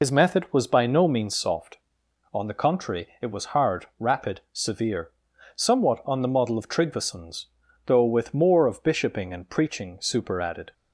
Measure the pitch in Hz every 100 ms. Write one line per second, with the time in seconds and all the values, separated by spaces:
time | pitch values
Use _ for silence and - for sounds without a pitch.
0 | 139 139 180 185 - 139 117 131 120 147
1 | 175 120 104 - - 82 - - _ _
2 | _ _ _ - 104 104 151 185 - 90
3 | 85 _ 123 98 - 147 127 90 - _
4 | 113 139 - 98 _ - - 104 113 92
5 | 82 _ _ _ - - - 254 175 117
6 | - 131 127 131 117 110 - - 165 117
7 | - 92 82 - - _ _ _ - 127
8 | 120 117 - 143 175 175 135 101 160 156
9 | 117 110 90 90 90 - 156 - 95 87
10 | - 120 - 92 87 82 - _ _